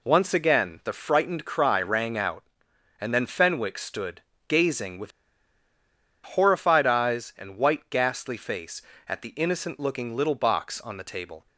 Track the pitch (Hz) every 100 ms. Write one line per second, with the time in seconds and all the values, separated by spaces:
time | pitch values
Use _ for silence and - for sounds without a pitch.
0 | 117 160 - 180 156 135 92 82 - -
1 | - 151 165 170 - - 139 98 92 110
2 | 117 113 95 82 _ _ _ _ _ _
3 | 110 120 123 - 180 156 104 - - 113
4 | 92 85 _ _ _ 156 175 147 98 90
5 | 101 _ _ _ _ _ _ _ _ _
6 | _ _ - - 196 185 180 160 135 120
7 | 120 120 - - 98 98 139 156 _ 127
8 | 127 120 - 117 - 98 82 - - -
9 | - 95 113 - 170 175 131 - 139 131
10 | 120 117 151 135 117 87 - - 117 98
11 | - 92 85 82 _